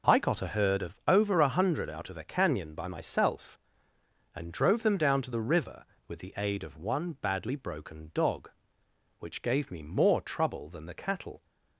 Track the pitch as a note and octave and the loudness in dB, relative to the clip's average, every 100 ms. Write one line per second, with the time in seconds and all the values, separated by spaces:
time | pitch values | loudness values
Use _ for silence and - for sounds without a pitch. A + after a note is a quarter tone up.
0 | - B3 - A2 F2+ G#2+ G2+ G2 F2+ - | 6 6 4 0 0 2 2 2 -2 -2
1 | - F#3+ G#3 F3+ C#3 C3+ F#3+ B2+ D#2 D#2 | 4 4 4 4 4 4 2 2 -2 -4
2 | E2+ E2+ D#2 - F#3 A2+ D#2 D#2 F2 F2+ | -8 -10 -4 2 2 2 -2 -6 -6 -6
3 | - - F3+ E2+ - - _ _ _ _ | -4 2 2 0 -14 -20 _ _ _ _
4 | _ _ _ E2 E2+ - C#3 A3+ A3 G3 | _ _ _ -10 -8 0 2 4 2 2
5 | D3 C#3 B2+ A#2+ A2 E3+ B2+ B1 - _ | 2 2 0 -4 2 0 0 -12 -20 _
6 | _ E2 F#2 - G#2 G2+ E2 D2 F2+ C3+ | _ -10 -8 -2 -2 -2 -4 -6 -4 -2
7 | F3 C#3+ G2+ F#2+ G2 C#3 F#2+ D#2 - D#2+ | -2 -2 -2 0 -2 -4 -6 -8 -10 -12
8 | D#2 - D#3 E2 - _ _ _ _ _ | -6 0 0 0 -10 _ _ _ _ _
9 | _ _ F#2 - A#2+ C3+ C#3+ E2+ D2+ G2+ | _ _ -10 -4 0 0 -2 -8 -4 2
10 | F#3+ B2+ - - D#3+ C#2+ D2+ E2 D#2+ - | 2 2 -2 -2 -2 -2 -10 -10 -10 -8
11 | - G3 - - _ _ _ | -6 -6 -8 -12 _ _ _